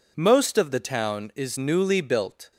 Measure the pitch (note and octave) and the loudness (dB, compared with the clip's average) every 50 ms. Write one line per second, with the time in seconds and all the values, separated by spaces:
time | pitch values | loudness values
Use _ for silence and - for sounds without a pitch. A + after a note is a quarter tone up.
0 | _ _ _ D3 D#3+ G#3 B3 C#4+ C4 - - A3 F3+ C#3+ C3 A#2+ - - C3+ A#2+ | _ _ _ 0 6 6 6 6 4 2 0 0 0 0 -2 -4 -4 -4 -4 -2
1 | A2 G#2+ G#2 G#2 G#2 G#2+ _ - C3+ B2+ A#2 C3+ C3+ C#3+ D#3+ F3+ G3 F#3+ G3 F#3+ | -2 -2 -4 -6 -8 -12 _ -8 -8 -8 -6 -6 -2 0 0 0 2 2 0 -2
2 | D#3 A#2+ B2+ A2+ G2 - _ _ - _ _ | -2 -4 -6 -6 -6 -6 _ _ -20 _ _